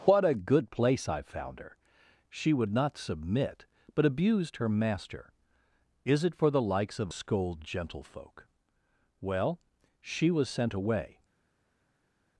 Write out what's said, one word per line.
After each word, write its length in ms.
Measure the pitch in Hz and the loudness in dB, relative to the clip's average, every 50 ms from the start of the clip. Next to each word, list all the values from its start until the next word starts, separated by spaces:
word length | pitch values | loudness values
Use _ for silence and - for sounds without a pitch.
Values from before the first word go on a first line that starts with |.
| - | 6
What 200 | - 196 202 196 | 6 6 6 6
a 80 | 165 135 | 2 2
good 380 | 107 90 - 131 160 113 - | 0 2 2 2 2 2 -2
place 360 | - - 117 123 135 120 - | -2 2 2 2 2 2 -2
I 140 | - 80 73 | -6 -6 -6
found 380 | 71 - - 76 69 65 - - | -8 -10 -10 -10 -10 -10 -12 -14
her! 180 | - - - _ _ _ _ _ _ _ _ _ _ _ | -18 -18 -20 _ _ _ _ _ _ _ _ _ _ _
She 240 | - - - 156 151 | -14 -2 0 2 2
would 200 | 127 113 101 104 | 2 2 2 2
not 240 | 123 143 147 _ | 0 0 0 _
submit, 680 | - - - 87 76 78 85 101 131 135 - - - - _ _ _ _ - _ | -8 -8 -8 -8 -6 -4 0 0 0 0 -2 -4 -12 -20 _ _ _ _ -4 _
but 120 | 143 147 | 4 4
abused 520 | 151 127 139 175 214 233 202 170 - - | 4 4 2 2 2 2 2 -2 -4 -4
her 100 | - 117 | -4 -2
master. 640 | 113 107 107 110 110 104 90 - - - - - - _ _ _ _ _ _ _ _ _ _ _ _ _ _ _ | 0 2 2 2 2 0 -2 -6 -12 -14 -14 -14 -18 _ _ _ _ _ _ _ _ _ _ _ _ _ _ _
Is 180 | 120 139 147 160 | 2 2 2 2
it 100 | 175 165 | -2 0
for 160 | - 165 151 | 2 2 2
the 120 | 139 139 | 4 2
likes 360 | 120 98 92 98 107 - - | 2 2 0 0 0 -2 -4
of 160 | - 110 87 | -6 -6 -6
scold 520 | - - - - 110 98 92 90 85 80 | -6 -12 -4 -2 0 0 0 -2 -4 -8
gentlefolk? 880 | 78 - - 92 85 - - - - - - - - - _ - - _ _ _ _ _ _ _ _ _ _ _ _ _ _ _ | -10 -8 -6 -6 -6 -6 -10 -14 -14 -14 -16 -18 -18 -18 _ -20 -20 _ _ _ _ _ _ _ _ _ _ _ _ _ _ _
Well, 400 | - 95 95 92 101 143 175 - _ _ _ _ _ _ _ _ | -6 -4 -2 0 0 -2 -4 -6 _ _ _ _ _ _ _ _
she 320 | _ - - - 156 165 | _ -12 -4 0 2 2
was 180 | 180 156 131 - | 2 2 0 -2
sent 240 | - - 120 117 104 | -2 -2 -2 -2 -2
away. 460 | 98 95 107 113 98 71 - - _ _ _ _ _ _ _ _ _ _ _ _ _ _ _ _ _ _ _ _ _ _ _ _ | -2 0 0 0 -2 -2 -6 -16 _ _ _ _ _ _ _ _ _ _ _ _ _ _ _ _ _ _ _ _ _ _ _ _